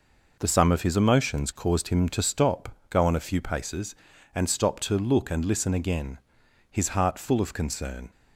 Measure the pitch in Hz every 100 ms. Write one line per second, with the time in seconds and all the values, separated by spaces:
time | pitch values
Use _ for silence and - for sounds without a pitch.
0 | _ _ _ _ - - 85 85 90 92
1 | 107 127 - 73 71 - 87 85 - 90
2 | 90 - - - 143 - - - _ 92
3 | 87 82 - 90 - 71 - 82 104 -
4 | - - _ 92 92 - 104 - - 101
5 | 110 135 - 80 87 107 98 92 92 82
6 | 69 65 _ _ _ _ _ - - 101
7 | 90 - - 120 95 - 76 - 69 64
8 | 62 _ _